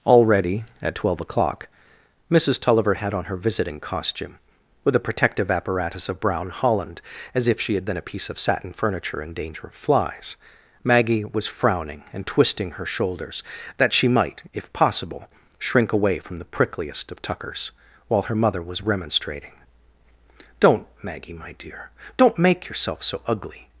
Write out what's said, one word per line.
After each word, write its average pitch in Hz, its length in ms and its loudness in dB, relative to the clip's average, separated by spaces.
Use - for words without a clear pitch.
Already, 110 580 6
at 80 140 -4
twelve 87 260 -2
o'clock, - 460 -2
Missus 156 300 4
Tulliver 110 380 4
had 101 180 -4
on 90 120 -4
her 95 100 -6
visiting 87 440 -2
costume, - 580 -6
with 135 120 2
a 123 40 4
protective 110 520 0
apparatus 90 580 -2
of 92 100 -6
brown 90 300 -2
holland, 92 520 -2
as 123 120 2
if 113 140 2
she 107 140 -2
had 92 100 -2
been 95 120 -2
a 82 100 -8
piece - 200 -6
of - 120 -6
satin - 340 -2
furniture 95 480 -2
in 80 140 -10
danger 80 320 -8
of - 80 -20
flies; - 600 0
Maggie 117 400 4
was 104 220 -4
frowning 78 680 -2
and 98 140 -8
twisting - 460 2
her 90 140 -8
shoulders, - 580 -4
that 127 160 2
she - 140 4
might 117 340 2
if - 180 -10
possible 98 560 0
shrink - 340 2
away 98 240 2
from 87 200 -12
the 80 120 -12
prickliest - 640 -2
of 90 100 -14
tuckers, - 480 -8
while 104 160 2
her 117 120 -4
mother 104 280 2
was 87 180 -8
remonstrating, 80 720 -2
"Don't, 139 280 4
Maggie, 82 320 -12
my 80 240 -16
dear; - 320 -14
don't - 220 6
make 180 280 4
yourself - 360 -4
so - 240 -4
ugly!" 98 400 -4